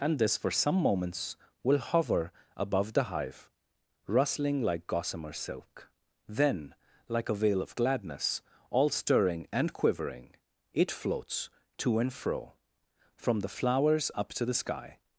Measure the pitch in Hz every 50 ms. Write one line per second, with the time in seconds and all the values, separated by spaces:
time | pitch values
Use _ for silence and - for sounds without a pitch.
0 | 139 151 160 127 113 104 - - - 95 - - - 147 170 190 160 120 101 92
1 | 90 90 87 - - - - _ - _ _ _ - 120 143 135 - - - 170
2 | 156 123 101 87 - - _ - _ _ _ - 98 98 101 95 104 107 110 143
3 | 123 95 92 78 71 65 - - - _ _ _ _ _ _ _ _ _ _ _
4 | _ - 104 123 143 - - - 143 143 143 139 120 95 85 85 - - 90 85
5 | - - - 85 80 76 76 - - - 71 64 - _ _ - - _ _ _
6 | _ _ _ _ _ - 107 113 147 143 113 82 76 71 - _ _ _ _ _
7 | _ - 113 117 113 - 107 101 107 104 101 95 82 - - - 120 131 135 123
8 | 98 85 71 - - - - - _ _ _ _ _ _ - 123 143 147 - -
9 | - - 139 113 101 90 85 82 82 - - 120 143 85 - - - 127 87 -
10 | 80 71 64 62 62 - - _ _ _ _ _ _ _ _ 143 180 - - -
11 | - 104 85 67 64 - - - - - _ _ _ _ _ - - 127 110 113
12 | 123 131 127 - - 92 78 65 57 - - _ _ _ _ _ _ _ _ _
13 | _ _ _ _ - 127 117 107 95 95 - - - 123 127 135 143 151 156 156
14 | - - - - 104 _ - - 120 117 123 - - - - 135 123 - - _
15 | _ _ _